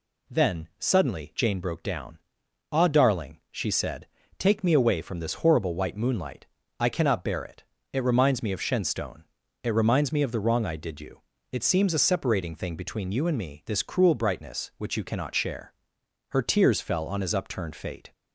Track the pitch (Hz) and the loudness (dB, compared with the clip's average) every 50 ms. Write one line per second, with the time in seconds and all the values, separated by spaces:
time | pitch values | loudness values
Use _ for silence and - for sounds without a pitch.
0 | _ _ _ _ _ _ 123 156 147 110 90 80 80 - _ _ - - - 185 | _ _ _ _ _ _ 0 2 2 2 2 -4 -8 -10 _ _ -2 2 2 2
1 | 180 131 95 80 76 - _ - 127 110 98 92 87 90 85 - _ 104 87 76 | 2 2 -2 -4 -8 -8 _ -2 0 0 0 -2 -2 -4 -4 -4 _ -6 -6 -6
2 | 64 53 80 - _ _ _ _ _ _ _ _ _ _ - 156 175 175 135 151 | -8 -12 -16 -20 _ _ _ _ _ _ _ _ _ _ 2 2 2 4 6 6
3 | 131 113 98 85 73 69 71 _ _ _ - - - 110 - - - 85 71 67 | 6 6 4 2 -4 -8 -12 _ _ _ -12 -6 -4 -2 -2 -2 -4 -4 -6 -8
4 | - _ _ _ _ _ _ _ - 190 214 - - 175 165 139 120 117 98 80 | -12 _ _ _ _ _ _ _ 2 2 2 2 2 4 4 4 4 4 2 0
5 | - - 95 85 82 80 - - - 165 156 123 98 90 85 87 92 90 - 101 | -2 -6 -6 -6 -6 -6 -6 0 4 4 4 4 2 -2 -2 -2 -4 -4 -2 -2
6 | 113 131 127 98 78 69 - - - _ _ _ _ _ _ _ 123 123 - - | -2 -2 -2 -2 -6 -8 -10 -14 -20 _ _ _ _ _ _ _ -2 0 2 2
7 | 160 147 123 95 - 110 92 80 65 - - - _ _ _ _ _ _ - 135 | 2 2 2 2 0 -2 -2 -2 -4 -8 -14 -20 _ _ _ _ _ _ -4 0
8 | 123 127 120 123 131 139 135 113 - 104 95 90 - - 131 113 92 - - - | 2 4 4 4 4 4 2 0 -2 -4 -2 -2 -2 -2 -2 -2 -2 -4 -4 -6
9 | 76 64 - 80 - _ _ _ _ _ _ _ - 120 107 113 107 110 123 143 | -6 -8 -10 -16 -20 _ _ _ _ _ _ _ -4 0 2 4 4 4 4 4
10 | 147 139 151 147 143 120 117 113 98 113 117 120 110 85 80 80 80 82 76 71 | 2 2 0 0 0 0 0 0 2 2 2 2 0 -2 -4 -4 -6 -8 -8 -8
11 | 76 64 - _ _ _ _ _ _ _ - 123 - - - 185 202 185 160 147 | -12 -14 -14 _ _ _ _ _ _ _ -6 -4 -2 0 2 2 2 2 2 0
12 | - - 180 165 - 127 110 98 87 82 82 - 95 87 82 82 90 - - 113 | 0 0 0 0 2 2 2 2 0 -4 -6 -4 -4 -6 -4 -6 -8 -6 -4 -4
13 | 95 92 98 120 160 175 156 120 92 76 71 - _ - 107 - - - - 180 | -4 -2 -2 0 0 0 0 -2 -2 -6 -8 -12 _ -6 -4 -4 -4 -4 2 4
14 | 185 180 151 104 117 104 92 - 76 67 58 - - - _ _ 104 98 - 110 | 4 4 4 4 0 0 0 -2 -6 -10 -10 -10 -10 -12 _ _ -6 -4 -4 -4
15 | 95 - 113 95 82 - - - - 92 73 - 50 - _ _ _ _ _ _ | -4 -4 -4 -4 -4 -4 -4 -4 -4 -4 -6 -6 -10 -16 _ _ _ _ _ _
16 | _ _ _ _ _ _ - 135 127 - - 208 202 143 104 - - - 92 80 | _ _ _ _ _ _ -2 -2 0 2 2 4 4 4 4 2 -2 -4 -2 -2
17 | 80 69 95 101 95 87 101 98 - - - - 85 78 76 - - 80 71 - | -2 -4 -4 -4 -2 -2 -2 -4 -4 -4 -8 -6 -6 -6 -8 -8 -8 -10 -10 -10
18 | _ - _ _ _ _ | _ -20 _ _ _ _